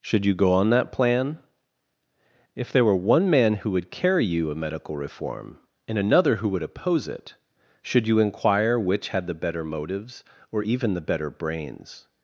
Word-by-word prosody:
Should 105 Hz, -3 st, 0 dB
you 100 Hz, -, +4 dB
go 95 Hz, 0 st, +3 dB
on 95 Hz, +3 st, +4 dB
that 125 Hz, +1 st, +3 dB
plan? 130 Hz, +4 st, +1 dB, 1.2 s
If 125 Hz, -, -7 dB
there 125 Hz, -3 st, +5 dB
were 105 Hz, -3 st, +4 dB
one 135 Hz, -, +3 dB
man 120 Hz, -9 st, +5 dB
who 105 Hz, +1 st, -4 dB
would 90 Hz, -1 st, -3 dB
carry 180 Hz, -5 st, +2 dB
you 85 Hz, -4 st, -1 dB
a -, -, -6 dB
medical 80 Hz, -1 st, -6 dB
reform 70 Hz, 0 st, -9 dB, 0.3 s
and 110 Hz, -, -4 dB
another 105 Hz, -, +4 dB
who 105 Hz, +1 st, -2 dB
would 95 Hz, -3 st, -2 dB
oppose 170 Hz, -6 st, -2 dB
it, -, -, -11 dB, 0.5 s
should 120 Hz, -3 st, +1 dB
you 110 Hz, 0 st, +4 dB
inquire 105 Hz, +2 st, +2 dB
which 100 Hz, -2 st, -1 dB
had 95 Hz, -2 st, -3 dB
the 85 Hz, -, -3 dB
better 85 Hz, 0 st, -4 dB
motives 95 Hz, +10 st, -7 dB, 0.3 s
or 105 Hz, -1 st, -2 dB
even 115 Hz, -1 st, -1 dB
the 90 Hz, -, -4 dB
better 75 Hz, -1 st, -3 dB
brains?" 80 Hz, -1 st, -9 dB
100 Hz, 180 wpm, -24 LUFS, 85-120 Hz, 1.2 s, there